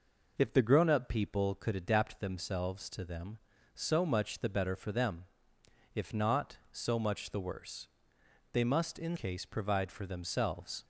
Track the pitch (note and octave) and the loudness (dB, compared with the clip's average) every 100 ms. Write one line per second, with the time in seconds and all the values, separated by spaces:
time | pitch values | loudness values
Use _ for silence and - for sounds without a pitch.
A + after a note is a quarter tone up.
0 | _ _ _ - C3+ C#3+ A2+ C#3+ E3+ D3 | _ _ _ -2 4 4 8 8 8 4
1 | - A2+ G2+ G2+ G2 G2 - G2 F2+ G#2+ | 2 0 0 0 0 0 -2 -2 2 2
2 | G#2+ - G2 F2+ - F#2 F#2 F#2+ - - | 2 -4 -6 -4 -4 -2 -2 -4 -10 -10
3 | F2 E2 F2+ A2 _ _ _ - - D#3 | -8 -6 -8 -12 _ _ _ -10 0 2
4 | F3+ A2+ G#2+ - A2+ G2 F#2 F#2 - G#2 | 4 2 0 -4 -2 0 0 -2 -2 0
5 | A#2+ E2+ F2+ _ _ _ - _ _ - | 0 -2 -12 _ _ _ -20 _ _ -6
6 | F#2+ A2 G#2+ C3+ D3 - - - - A#2 | -4 0 2 2 -2 -16 -18 -8 -2 0
7 | G#2+ G2+ - G#2 F2+ - - - - _ | 0 -2 -4 -6 -4 -8 -10 -14 -16 _
8 | _ _ _ _ _ A#2+ A#2+ D3 E3 - | _ _ _ _ _ 0 2 2 0 -6
9 | E3 F3 F#2+ F2+ - - G2+ G2 F#2+ - | -4 -2 -2 -4 -4 -4 0 0 0 -6
10 | F#2+ F2+ F2+ - G#2 E2 - - | -6 -6 -4 0 0 -2 -8 -12